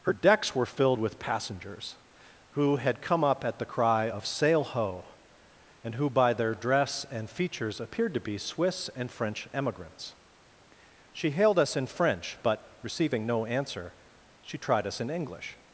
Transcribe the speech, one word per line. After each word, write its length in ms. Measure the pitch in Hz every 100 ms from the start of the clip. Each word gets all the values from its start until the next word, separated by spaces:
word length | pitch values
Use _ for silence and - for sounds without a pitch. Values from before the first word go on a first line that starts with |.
Her 100 | -
decks 420 | - 185 208 -
were 100 | 131
filled 340 | 120 - 135 127
with 220 | 110 -
passengers 760 | - 110 - 95 98 101 - - - - - - -
who 260 | 143 143 143
had 260 | 127 120
come 220 | - 170
up 200 | 143 131
at 140 | 127 -
the 80 | -
cry 420 | - 113 110 110
of 200 | 101 -
"Sail 360 | - 151 160
ho," 440 | 139 117 104 92 - - - - - - - -
and 120 | 117
who 160 | 113 143
by 240 | 127 123
their 180 | 113 113
dress 500 | 107 117 139 135 -
and 240 | - 120 110
features 520 | - 180 - 110 -
appeared 320 | 113 - 226
to 80 | 135
be 160 | 110 101
Swiss 520 | - - 180 175 -
and 220 | - 123
French 380 | - 110 107 -
emigrants. 580 | 139 139 95 82 - - - _ _ - _ - - - - -
She 180 | - 165
hailed 280 | 143 214 180
us 180 | 143 147
in 100 | 131
French, 500 | - 170 92 - -
but 340 | 120 110 - -
receiving 440 | 120 - 160 120
no 200 | 110 117
answer, 480 | 110 123 139 - 87 - - - - _
she 160 | - -
tried 280 | - 113
us 140 | 98 -
in 100 | 120
English. 480 | 170 147 - - - -